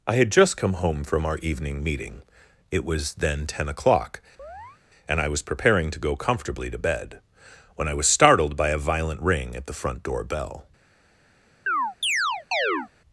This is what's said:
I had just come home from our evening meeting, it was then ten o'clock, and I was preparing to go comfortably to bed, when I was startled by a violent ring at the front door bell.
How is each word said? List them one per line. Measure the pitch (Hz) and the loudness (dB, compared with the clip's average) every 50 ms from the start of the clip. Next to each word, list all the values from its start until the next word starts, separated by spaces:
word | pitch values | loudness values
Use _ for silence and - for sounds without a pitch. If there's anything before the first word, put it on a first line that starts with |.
| _ | _
I | - 113 | 2 4
had | 127 127 107 | 6 4 6
just | - - - 180 - | 8 8 6 6 4
come | - - 98 92 | 0 0 0 0
home | 85 90 85 76 73 73 | 2 0 0 0 0 -2
from | - - 78 80 | 0 0 0 0
our | 78 78 73 | 0 -2 -2
evening | - 82 76 67 76 71 69 69 69 | -2 -4 -4 -2 -4 -6 -4 -4 -2
meeting, | 82 73 67 - - - - - _ _ - - - _ _ _ _ | -2 -4 -4 -6 -10 -12 -16 -20 _ _ -20 -20 -20 _ _ _ _
it | - 85 - | -4 -2 -2
was | 82 80 80 76 - - | -2 -2 -2 -2 -6 -4
then | - 80 78 73 73 76 | -2 -2 -2 -2 -2 -6
ten | 78 - - 76 73 | -6 -4 -4 -4 -6
o'clock, | 71 - - 131 120 73 57 - - - _ - - - 554 622 719 784 906 1017 1077 _ _ _ _ _ _ - | -6 2 4 4 4 4 2 -4 -14 -18 _ -20 -20 -18 -16 -16 -16 -16 -16 -18 -20 _ _ _ _ _ _ -4
and | 76 82 | -2 0
I | 76 | 0
was | 76 73 71 | -2 -2 -4
preparing | - - - - - 120 110 90 80 78 | -4 -6 -8 2 2 4 4 4 0 -2
to | 76 78 | -6 -4
go | 80 76 71 | -4 -4 -4
comfortably | - - - 123 117 - - - 62 64 62 | -2 -2 -2 -2 -2 -4 -8 -8 -8 -8 -8
to | - 62 | -8 -4
bed, | - 85 76 - - - - - _ _ _ _ - - - - - _ _ | -2 -2 -2 -2 -6 -12 -16 -20 _ _ _ _ -20 -20 -20 -20 -20 _ _
when | - 78 76 | -6 -4 -4
I | 73 | -2
was | 71 71 | 0 2
startled | - - - 156 147 139 - 78 76 73 | 2 4 6 8 8 8 6 4 0 2
by | 76 78 76 | 0 0 0
a | 76 76 | 0 0
violent | 71 80 80 80 80 80 78 - | 0 0 0 0 -2 -4 -4 -2
ring | 80 90 90 69 64 62 60 | 0 0 0 0 -2 -8 -10
at | 62 69 | -10 -10
the | - | -10
front | 71 - - 73 62 58 | -10 -6 -6 -6 -6 -4
door | - - 62 58 58 | -6 -4 -4 -4 -4
bell. | 64 76 76 64 - - - - _ _ _ _ _ _ _ _ _ _ _ _ _ _ _ _ _ _ _ _ 1077 1077 1077 1017 855 762 _ - - - - 1077 1077 932 762 - _ - 622 523 440 370 294 240 - _ _ _ _ | -4 -6 -6 -6 -8 -10 -14 -16 _ _ _ _ _ _ _ _ _ _ _ _ _ _ _ _ _ _ _ _ -2 0 0 -2 -2 -4 _ -2 0 0 0 0 0 -2 -4 -6 _ -2 0 0 0 0 -2 -2 -8 _ _ _ _